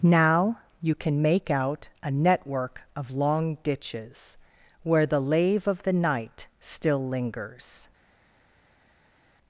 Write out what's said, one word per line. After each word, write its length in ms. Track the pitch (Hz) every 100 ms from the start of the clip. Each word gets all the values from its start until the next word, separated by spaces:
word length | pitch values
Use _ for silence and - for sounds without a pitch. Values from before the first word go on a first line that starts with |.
Now 540 | 175 170 160 165 202 233 _ _
you 140 | 160
can 260 | 156 160 143
make 300 | 151 185 -
out 380 | 139 131 151 - _
a 80 | 147
network 720 | 139 170 185 139 135 127 - -
of 160 | - 120
long 480 | 131 143 156 160 151
ditches 760 | 156 135 - 117 110 - - - - _ _ _
where 240 | 165 160
the 140 | 151 147
lave 480 | 135 160 180 208 202
of 160 | 185
the 100 | -
night 540 | 180 170 131 113 - - _
still 480 | - - 160 139 131
lingers. 800 | 127 123 110 107 123 - - - _ _ _ _ _ _ _ _ _ _ _ _ _ _ _